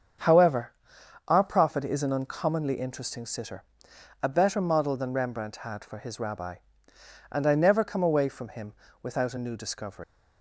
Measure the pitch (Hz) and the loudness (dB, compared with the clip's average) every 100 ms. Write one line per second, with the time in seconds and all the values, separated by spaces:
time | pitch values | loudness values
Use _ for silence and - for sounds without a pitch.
0 | _ _ - 165 175 131 117 _ _ - | _ _ 6 8 8 4 -6 _ _ -20
1 | - - - 175 196 196 160 147 135 139 | -20 -20 2 2 4 4 4 2 -2 -2
2 | 143 135 135 - 160 160 147 135 127 - | -2 -2 -4 -4 -2 0 -2 -2 -6 -8
3 | 123 - 117 - 110 95 _ _ _ - | -10 -10 -10 -10 -10 -12 _ _ _ -20
4 | - - 139 143 196 202 175 156 143 131 | -20 -6 -2 2 2 2 2 2 2 -2
5 | 127 131 127 117 107 - 113 104 - 107 | -2 -2 -2 -4 -8 -10 -10 -10 -10 -12
6 | 123 107 110 104 90 87 _ _ _ _ | -12 -6 -6 -6 -8 -10 _ _ _ _
7 | - - - 147 147 147 175 208 214 190 | -20 -20 -8 0 2 4 4 4 0 0
8 | 175 151 139 - 117 - 107 - - _ | 2 2 0 -6 -12 -12 -14 -16 -20 _
9 | 131 135 127 127 123 113 110 - 104 - | -8 -4 -4 -4 -8 -8 -10 -10 -12 -12
10 | 87 _ _ _ | -18 _ _ _